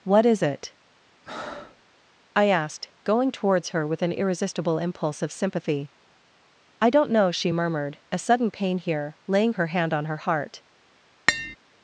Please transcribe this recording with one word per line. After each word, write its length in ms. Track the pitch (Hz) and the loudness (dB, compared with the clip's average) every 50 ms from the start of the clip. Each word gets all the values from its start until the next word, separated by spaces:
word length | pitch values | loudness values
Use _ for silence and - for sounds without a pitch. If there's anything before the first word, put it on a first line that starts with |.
| _ | _
"What 220 | 190 196 214 226 | 4 4 6 6
is 160 | 240 226 202 | 4 4 4
it?" 320 | 170 147 139 - - - _ _ _ _ _ _ _ _ _ _ _ - - - - - - - - - _ _ _ _ _ _ _ _ _ _ _ _ _ | 2 -2 -2 -4 -12 -18 _ _ _ _ _ _ _ _ _ _ _ -14 -12 -12 -12 -12 -12 -14 -16 -20 _ _ _ _ _ _ _ _ _ _ _ _ _
I 120 | 208 208 | 2 4
asked, 420 | 208 190 165 156 156 - - - - _ _ _ | 4 4 2 0 -4 -8 -14 -16 -18 _ _ _
going 260 | - 208 240 262 269 | 0 2 2 2 0
towards 400 | - - - 196 190 180 160 - | -2 0 0 2 2 2 0 -2
her 160 | - 165 151 | -2 -2 0
with 140 | 151 160 - | 0 -2 -2
an 100 | 180 170 | 0 -2
irresistible 680 | - - 196 190 180 - 202 185 - - 160 175 160 160 | 0 0 0 -2 0 -2 -4 -4 -4 -2 -2 0 0 0
impulse 420 | 170 180 175 - - 151 151 - | -2 -4 -4 -2 -4 -4 -2 -4
of 100 | 175 151 | -6 -6
sympathy. 600 | - - 202 190 - 175 - - 151 143 143 143 _ _ _ _ _ _ _ _ _ _ _ _ _ _ _ _ _ _ | -4 -4 -4 -4 -4 -4 -2 -2 -2 -2 -4 -8 _ _ _ _ _ _ _ _ _ _ _ _ _ _ _ _ _ _
"I 80 | 220 240 | 2 4
don't 220 | 240 294 302 - | 4 4 2 4
know," 200 | 226 220 196 180 | 4 4 4 2
she 220 | 170 - - 180 | 2 0 -2 0
murmured; 460 | 165 170 170 170 165 151 143 143 147 _ _ _ | 0 0 0 0 -2 -2 -4 -6 -8 _ _ _
"a 100 | - 180 | -8 -6
sudden 320 | - - 240 247 247 208 | 2 2 2 2 2 -2
pain 260 | - - 202 185 180 | -2 -2 -2 -2 -2
here," 400 | 185 - 180 160 151 147 147 156 _ _ | -2 -2 -2 -2 -2 -4 -6 -10 _ _
laying 280 | - 196 196 214 233 226 | 0 2 2 2 2 2
her 120 | - 170 | 0 -2
hand 260 | 160 160 185 165 160 160 | 0 0 0 0 0 0
on 120 | 147 151 | -2 -2
her 120 | 160 156 | -4 -6
heart. 460 | 151 - 190 165 147 - - - - _ _ _ _ _ _ _ _ _ _ _ _ _ - - 932 932 988 1077 _ _ _ _ _ | -4 -2 -2 -2 -2 -2 -6 -12 -20 _ _ _ _ _ _ _ _ _ _ _ _ _ 0 0 0 -10 -12 -14 _ _ _ _ _